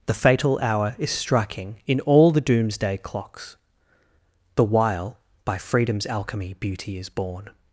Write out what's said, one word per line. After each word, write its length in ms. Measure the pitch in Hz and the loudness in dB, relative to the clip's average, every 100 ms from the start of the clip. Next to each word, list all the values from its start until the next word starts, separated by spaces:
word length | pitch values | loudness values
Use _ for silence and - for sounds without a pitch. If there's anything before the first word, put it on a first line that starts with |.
| - | -4
The 60 | |
fatal 460 | 107 135 127 143 135 | 2 4 4 2 0
hour 340 | 120 107 104 123 | 0 0 -2 -4
is 140 | 147 | -6
striking 640 | - - 127 107 - 95 113 - | -6 0 0 0 -8 -12 -12 -4
in 120 | 135 | -2
all 300 | - 147 165 | 6 8 8
the 100 | 156 | 6
doomsday 560 | 135 117 110 101 101 95 | 2 2 2 -2 -4 -4
clocks. 600 | - 104 - - - - _ _ _ _ _ _ _ _ _ | -8 -10 -12 -18 -20 -20 _ _ _ _ _ _ _ _ _
The 80 | - | 0
while, 560 | 107 113 113 90 98 - _ _ | 2 4 2 -2 -8 -12 _ _
by 140 | - 92 | -8 -6
freedom's 480 | - 123 120 104 - | -2 0 0 -2 -4
alchemy 480 | 110 98 104 92 | -6 -6 -8 -8
Beauty 440 | 92 101 92 - 92 | -8 -8 -6 -10 -10
is 100 | 90 | -8
born. 420 | - 92 90 101 - _ | -6 -6 -8 -14 -20 _